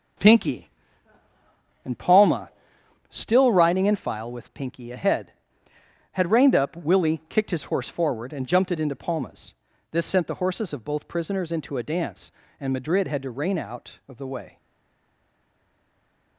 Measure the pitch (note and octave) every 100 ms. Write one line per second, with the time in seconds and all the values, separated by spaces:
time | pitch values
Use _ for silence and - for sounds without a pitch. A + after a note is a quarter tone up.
0 | _ _ G#3 A3+ D#3+ A2 - _ _ _
1 | _ _ _ _ _ _ _ _ - A#2+
2 | - F#3 G3 A#2 F#2 _ _ _ _ _
3 | _ - - A#3+ C4 F#3+ E3+ F#3 G3 G#3
4 | C3 G#2+ A#2 B2 - - C3+ - A#2+ A#2+
5 | G3 C3 G#2 _ _ _ _ _ _ _
6 | _ - F3 A3+ C#4 F3 C#3 E3+ D#3 F#3+
7 | D#3+ D#3 _ - - D#3+ - D3 - -
8 | D#3+ A2+ B2 D3 B2+ F3+ F#3+ E3 D3+ C#3
9 | - E3 G#2 - - _ _ _ _ E3
10 | E3 F#3+ E3+ C#3+ F#3 - G#3 B2+ B2+ D3
11 | - E3+ E3 G3 E3 E3 - C3+ A#2 E3+
12 | C3 - - _ _ _ C3+ C3 C3+ F#3+
13 | D#3 C#3+ C3 A#2 D#3+ F#3 G#2 A#2+ - -
14 | - A#2+ C3 C3 F#2+ _ _ _ _ _
15 | _ _ _ _ _ _ _ _ _ _
16 | _ _ _